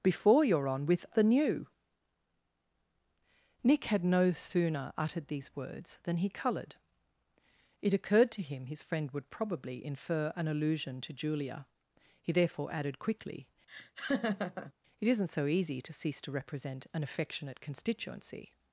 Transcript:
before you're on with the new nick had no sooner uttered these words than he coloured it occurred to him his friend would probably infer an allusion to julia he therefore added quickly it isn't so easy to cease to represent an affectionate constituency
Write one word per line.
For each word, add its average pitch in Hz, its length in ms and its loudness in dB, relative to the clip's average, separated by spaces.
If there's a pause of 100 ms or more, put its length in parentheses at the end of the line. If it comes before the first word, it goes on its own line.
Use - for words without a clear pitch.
before 214 400 6
you're 156 240 4
on 135 200 0
with 175 260 2
the 220 100 6
new 240 440 4 (2000)
nick 285 220 4
had 196 180 2
no 180 280 6
sooner 160 680 0
uttered 156 300 -4
these 143 280 -6
words - 500 -8
than 175 120 0
he 190 120 0
coloured - 480 -4 (1040)
it 190 100 4
occurred 214 380 6
to - 100 -6
him 135 240 -6
his 147 180 -8
friend 156 300 -2
would 139 180 -6
probably 139 540 -6
infer 151 540 -2
an 160 100 0
allusion 151 540 0
to 143 120 -10
julia 143 540 -4 (540)
he 165 100 -2
therefore 160 400 2
added 143 260 -4
quickly - 520 -6 (1500)
it 214 80 2
isn't 214 180 2
so 143 200 0
easy 151 340 0
to - 120 -12
cease - 280 -4
to 147 100 -10
represent 131 640 -6
an 160 80 -2
affectionate - 560 -6
constituency - 960 -6 (180)